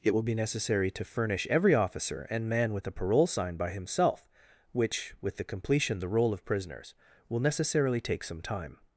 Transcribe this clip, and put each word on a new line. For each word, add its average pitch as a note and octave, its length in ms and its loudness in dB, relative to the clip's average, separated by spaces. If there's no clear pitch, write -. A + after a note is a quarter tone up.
It G#2 120 2
will A2 100 2
be A2+ 120 -2
necessary A2 580 0
to - 120 -8
furnish G#2+ 440 -2
every F3 260 4
officer F2+ 560 -2
and A2+ 180 -2
man A#2 240 2
with G2 140 -4
a F#2+ 60 -4
parole A2 340 4
sign F2+ 300 -4
by F2 140 -2
himself, G2+ 580 0
which, - 480 0
with - 160 -4
the - 80 -6
completion A#2 540 0
the F2+ 100 -4
roll A2+ 240 4
of G2 120 -6
prisoners, F2+ 500 -4
will A#2 120 -2
necessarily C#3 600 2
take - 220 -4
some D#2+ 180 -10
time. E2+ 380 -8